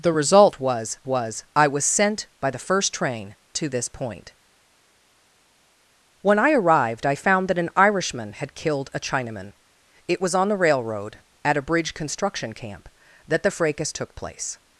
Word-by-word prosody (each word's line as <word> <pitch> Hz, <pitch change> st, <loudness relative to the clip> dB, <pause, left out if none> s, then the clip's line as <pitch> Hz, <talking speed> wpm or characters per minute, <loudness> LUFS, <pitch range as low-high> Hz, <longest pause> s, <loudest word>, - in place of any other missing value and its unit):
The 170 Hz, -2 st, +2 dB
result 165 Hz, +4 st, +6 dB
was 120 Hz, -4 st, -3 dB
was, 125 Hz, -4 st, -4 dB
I 150 Hz, 0 st, +7 dB
was 145 Hz, 0 st, -1 dB
sent 210 Hz, +4 st, +2 dB
by 135 Hz, 0 st, -1 dB
the 125 Hz, -, -11 dB
first 195 Hz, +1 st, +1 dB
train 115 Hz, -, -5 dB, 0.2 s
to 160 Hz, -, -2 dB
this 125 Hz, -3 st, -3 dB
point. -, -, -11 dB, 1.9 s
When 205 Hz, +2 st, +4 dB
I 290 Hz, +7 st, +5 dB
arrived 160 Hz, -, +3 dB
I 140 Hz, 0 st, +1 dB
found 190 Hz, +2 st, +2 dB
that 190 Hz, -2 st, -1 dB
an 170 Hz, -2 st, -2 dB
Irishman 175 Hz, -, +2 dB
had 135 Hz, +7 st, -11 dB
killed 145 Hz, -4 st, -3 dB
a -, -, -5 dB
Chinaman. 110 Hz, -7 st, -5 dB, 0.5 s
It 175 Hz, +2 st, -1 dB
was 190 Hz, 0 st, 0 dB
on 185 Hz, +1 st, +3 dB
the 205 Hz, -4 st, 0 dB
railroad, 110 Hz, -9 st, 0 dB, 0.3 s
at 145 Hz, 0 st, +2 dB
a 145 Hz, -, -3 dB
bridge 165 Hz, +2 st, -1 dB
construction 150 Hz, -, -5 dB
camp, 105 Hz, -6 st, -15 dB, 0.4 s
that 165 Hz, +2 st, -1 dB
the 200 Hz, -, +2 dB
fracas 160 Hz, -4 st, -2 dB
took -, -, -9 dB
place. -, -, -9 dB
150 Hz, 165 wpm, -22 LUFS, 125-185 Hz, 1.9 s, I